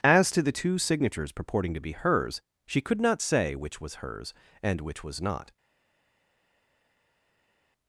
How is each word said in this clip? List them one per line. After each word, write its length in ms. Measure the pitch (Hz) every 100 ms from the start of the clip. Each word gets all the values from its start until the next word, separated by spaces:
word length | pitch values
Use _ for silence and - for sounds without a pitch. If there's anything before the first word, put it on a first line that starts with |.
As 280 | 143 175 185
to 100 | 185
the 100 | 143
two 280 | - 180 185
signatures 560 | - 156 127 - 73
purporting 400 | - 87 107 90
to 80 | 78
be 100 | 80
hers, 500 | 78 175 135 62 - _ _ -
she 160 | 139
could 180 | - 220
not 220 | 233 220
say 340 | - 139 80 69
which 240 | 76 -
was 160 | 76 -
hers 380 | 67 52 - - _ _
and 200 | 107 87
which 220 | 76 71
was 180 | 78 73
not. 300 | 95 82 - _ _ _ _ _ _ _ _ _ _ _ _ _ _ _ _ _ _ _ _ _ _ _